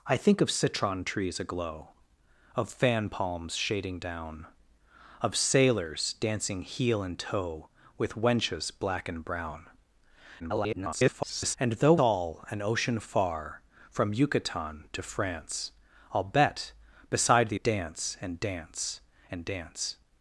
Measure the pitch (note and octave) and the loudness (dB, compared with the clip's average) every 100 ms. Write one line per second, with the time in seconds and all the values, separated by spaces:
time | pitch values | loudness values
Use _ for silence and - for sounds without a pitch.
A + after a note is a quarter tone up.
0 | - C3 - G3+ C#3 - D3+ - G#2 F#2+ | 0 4 4 6 4 2 0 0 -2 -2
1 | F2 G#2+ F#2 - F2+ F2 E2 D#2 - _ | -4 -2 -2 -4 -6 -4 -4 -8 -16 _
2 | _ _ _ _ _ - A2 - C3 A2+ | _ _ _ _ _ -4 -4 0 2 2
3 | G2+ - F#2 F2 E2 - - G#2 F#2+ F2+ | -2 -2 -4 -4 -6 -4 -2 -2 -4 -6
4 | F2 E2 E2 D#2 E2+ _ _ _ _ - | -8 -8 -8 -12 -16 _ _ _ _ -20
5 | - - A#2 - - C#3 C3 G#2+ E2 D2+ | -20 -4 -2 0 4 6 6 4 -2 -4
6 | - - A2 G#2+ - F#2+ E2+ - B2 G#2+ | -6 -2 -2 0 -4 -6 -8 -2 0 2
7 | F#2 E2 - G#2+ F2+ D#2+ - _ - - | -2 -6 -4 -2 -2 -8 -14 _ -20 -4
8 | A2+ A2+ A#2 A#2+ - E2 - - G2 F2+ | -4 2 4 4 0 -4 -8 -4 -2 -2
9 | - E2 D#2+ E2+ E2 D2+ - - _ _ | -4 -8 -6 -6 -6 -10 -16 -20 _ _
10 | _ _ - - E2 - G#2 F2+ F#2 - | _ _ -20 -12 -4 -2 0 -2 -4 2
11 | B2+ - - - - - B2 A2 D3 E3 | 2 2 -6 -4 -4 0 0 4 6 8
12 | A#2+ G2 E2+ D#2+ - G#2 G2+ A2+ - A#2 | 6 4 -2 -6 -8 -4 0 0 0 -2
13 | - A2 F#2 D#2+ D2+ - _ - - - | 0 2 2 -2 -8 -14 _ -20 -10 0
14 | G#2 G#2+ C#3+ B2 - F2 D#2 D2+ - - | 2 4 4 2 0 -6 -6 -10 -10 -10
15 | - - F#2+ D#2+ - - - - _ - | -6 -4 -2 -4 -8 -8 -8 -12 _ -20
16 | - G#2 F#2+ C#3 C#3+ - - - - - | -4 -2 2 4 4 2 -14 -16 -20 -20
17 | - B2 - A#2+ A2+ G#2 A#2+ G#2+ E2 D#2+ | -4 0 6 6 6 2 0 0 -4 -6
18 | - - F2+ F2 G#2 F2+ D#2 - - - | -8 -6 -8 -4 -4 -4 -8 -8 -8 -8
19 | _ _ - F2+ E2+ F#2+ E2 - - - | _ _ -12 -8 -6 -6 -8 -8 -8 -8
20 | _ _ | _ _